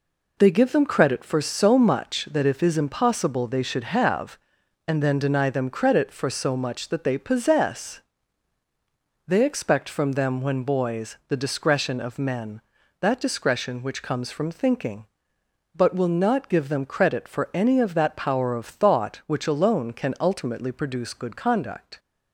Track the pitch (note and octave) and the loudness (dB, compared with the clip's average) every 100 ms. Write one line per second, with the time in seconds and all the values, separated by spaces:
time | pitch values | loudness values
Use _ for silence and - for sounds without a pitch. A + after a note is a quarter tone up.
0 | _ _ _ _ G3+ F3 B3 D4+ C#4 - | _ _ _ _ 4 6 4 4 2 4
1 | D3+ - - D#3+ D3 - G3+ B3+ A3+ B2+ | 4 4 -2 -2 -2 2 4 6 4 2
2 | - - - D3 C#3 C3 F3 D#3 D3 - | -4 -10 -4 0 0 2 0 0 -2 0
3 | A#3+ A3+ D#3+ B2+ A#2+ C3 B2+ C3+ A2+ G#3+ | 0 0 -4 -2 -2 -2 -2 -6 -4 0
4 | G3 D2+ - - _ _ _ _ - D#3 | 0 0 -6 -16 _ _ _ _ -4 0
5 | D3 C#3+ C#3 C#3+ C3+ C3+ C3 - C4 G#3 | 2 2 2 2 0 0 -4 0 2 2
6 | - - C#3 - D3 C3 B2+ - - E3 | 0 -4 -6 -2 -4 -2 -4 -6 -6 -4
7 | C#3+ C3+ - B3+ C4 D#4 A#2 B2 - - | -2 -4 -2 0 2 2 2 -4 -14 -16
8 | _ _ _ _ _ _ _ _ _ _ | _ _ _ _ _ _ _ _ _ _
9 | _ _ - F#3 C#4 - - C#3+ - - | _ _ 0 2 2 0 0 0 0 -2
10 | C#3+ C3+ C3+ B2+ C3+ C3+ B2 C#3 A#2+ A2+ | -2 0 -2 -2 -2 -2 0 0 0 -4
11 | A2 - _ C#3 C3+ - D#3+ C#3+ - B2+ | -10 -14 _ -4 -2 -2 0 2 0 -6
12 | A#2 C3 C3+ B2 A2 G#2+ _ _ _ _ | -8 -6 -4 -4 -8 -14 _ _ _ _
13 | G3+ B3+ C4+ - D3 B2 - B2 C3 - | -2 0 -4 -2 -2 -2 -4 -6 -6 -8
14 | - B2+ B2 - D#3 - C4 B3 B2 G#2 | -6 -4 -4 -6 -6 0 0 0 -4 -8
15 | A2 _ _ _ _ _ _ D#3+ F#3 F#3 | -16 _ _ _ _ _ _ 2 2 4
16 | F3+ E3+ G3 C4 - F3 C#3 C#3+ C3+ - | 0 2 2 0 0 -2 0 -4 -4 0
17 | F3+ A#2+ - - - - A3+ C4 A#3 E3 | 2 0 -6 -6 -4 0 2 2 2 0
18 | D#3 - - C3 B2 A#2+ A2+ - G#3 C#3 | 0 -2 -2 0 0 -2 -8 2 4 4
19 | G#2+ - - D3 - D3 G3 G3 A#2 - | 0 -8 -6 -4 -2 2 2 2 -4 -4
20 | C#3 - F3 G3 B2+ A#2 B2+ B2 D3 B2 | -6 0 -2 0 -6 -6 -8 -6 -6 -6
21 | A#2 - A#2+ - A#3+ A3+ A#2 - _ - | -8 -8 -12 -4 -2 0 -2 -12 _ -20
22 | _ _ _ | _ _ _